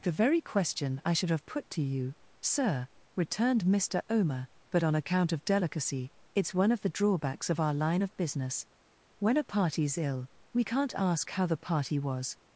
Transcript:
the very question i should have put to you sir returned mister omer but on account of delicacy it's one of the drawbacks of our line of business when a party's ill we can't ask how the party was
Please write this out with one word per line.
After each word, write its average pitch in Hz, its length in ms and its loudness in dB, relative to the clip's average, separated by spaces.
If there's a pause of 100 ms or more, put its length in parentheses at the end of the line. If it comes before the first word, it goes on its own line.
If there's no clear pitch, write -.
the 175 80 0
very 247 300 2
question 139 640 -2
i 175 80 2
should 170 180 0
have 165 160 0
put - 260 -8
to 170 100 -2
you 135 340 -2 (260)
sir 151 460 0 (300)
returned 214 500 0
mister 196 420 2
omer 151 380 0 (240)
but 170 120 2
on 156 120 2
account 175 380 0
of 151 100 -4
delicacy 151 680 -2 (220)
it's - 180 0
one 190 180 4
of 233 120 -2
the 185 120 -2
drawbacks 175 540 0
of 165 100 0
our 151 140 2
line 160 280 2
of 196 140 -4
business 139 500 -4 (520)
when 214 180 2
a 302 80 2
party's 160 540 0
ill 135 320 -2 (240)
we 240 100 2
can't 262 340 -2
ask 180 360 0
how 185 160 0
the 160 100 0
party 151 420 -2
was 131 380 -4 (180)